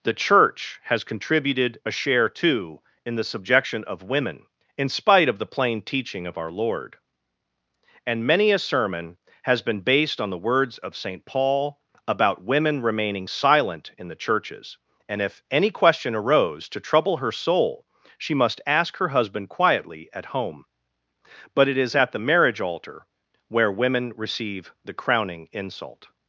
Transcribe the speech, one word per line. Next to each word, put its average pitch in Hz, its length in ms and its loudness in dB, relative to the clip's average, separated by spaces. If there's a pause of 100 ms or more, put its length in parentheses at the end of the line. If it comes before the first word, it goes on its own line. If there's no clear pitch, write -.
The 113 100 0
church - 720 2
has 117 180 0
contributed 127 800 -2
a 110 60 -4
share, 123 360 2
too, 101 520 0 (260)
in 117 100 -6
the 113 80 -2
subjection 113 600 0
of 92 260 -10
women, 123 320 -2 (340)
in 139 140 -4
spite 185 400 4
of 104 80 -2
the 101 80 -4
plain 117 380 -2
teaching 110 420 -6
of 85 140 -8
our 82 120 -6
Lord, 92 440 -4 (1120)
and 117 180 -2
many 196 260 4
a 196 60 2
sermon 90 600 -4 (260)
has 123 180 2
been 107 200 -2
based 143 380 0
on 107 120 -4
the 90 80 -6
words 120 400 -2
of 87 180 -12
Saint 92 280 -10
Paul 139 520 -2 (300)
about 101 360 0
women 143 380 0
remaining 107 460 -2
silent 123 720 2
in 90 100 -12
the 82 80 -12
churches, - 640 -4 (280)
and 104 140 -6
if 98 300 -4
any 175 200 2
question 160 440 2
arose 107 560 2
to 101 100 -8
trouble 160 380 2
her 120 140 -4
soul, 160 520 -2 (320)
she - 180 -4
must 123 320 0
ask 156 300 0
her 175 140 -2
husband 104 400 0
quietly 90 640 0
at - 180 -10
home. 104 320 -6 (880)
But 139 140 6
it 135 80 0
is 131 180 0
at 131 180 4
the 117 60 -6
marriage 123 440 2
altar, 82 420 -8 (440)
where 110 240 4
women 120 440 0
receive 104 560 -8 (100)
the 95 120 -10
crowning 95 580 -2
insult. 90 580 -10 (200)